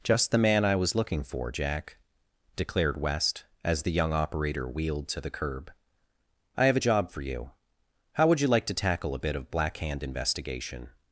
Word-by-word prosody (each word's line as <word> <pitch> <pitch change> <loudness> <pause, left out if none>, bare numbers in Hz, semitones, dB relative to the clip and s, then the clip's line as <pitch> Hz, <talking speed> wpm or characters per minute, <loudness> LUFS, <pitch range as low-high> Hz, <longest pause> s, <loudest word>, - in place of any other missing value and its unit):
"Just 115 0 +4
the 115 - +5
man 105 -2 +5
I 100 -1 +4
was 90 0 +1
looking 95 -10 -1
for, 60 -2 -6
Jack," 75 +4 -4 0.6
declared - - 0
West, 75 0 0 0.2
as 80 -2 +1
the 90 - -1
young 80 -1 +1
operator 75 -3 -1
wheeled 75 +2 -4
to - - -3
the - - -7
curb. 65 -3 -6 0.9
"I 130 - +6
have 135 0 +5
a - - +4
job 105 -7 +3
for 75 - -9
you. 65 -2 -7 0.6
"How 155 +1 +5
would 165 -3 +5
you 140 - +3
like 115 -3 +3
to 100 - -2
tackle 85 -6 0
a - - -6
bit 75 0 -2
of 65 -3 -8
Black 80 -1 -1
Hand 75 -3 -5
investigation?" 65 -2 -3
80 Hz, 195 wpm, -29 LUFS, 70-100 Hz, 0.9 s, I